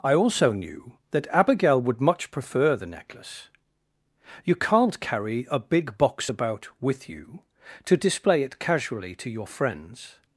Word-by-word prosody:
I 135 +1 +4
also 210 - +4
knew 100 +5 -10 0.2
that 150 -2 -1
Abigail 190 - +5
would 125 0 -2
much 175 +5 +1
prefer 140 +1 +1
the 95 -6 -11
necklace. 85 -1 -15 0.9
You 175 - +2
can't 220 +2 +3
carry 110 +4 -4
a 145 - +1
big 165 -9 -1
box - - +1
about 110 -3 -4
with 135 +1 -3
you, 80 -2 -16 0.4
to 180 - +4
display 190 -4 +2
it 135 - -10
casually 120 - -2
to 125 - -10
your 110 -3 -9
friends. 80 -2 -6
135 Hz, 150 wpm, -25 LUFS, 110-170 Hz, 0.9 s, Abigail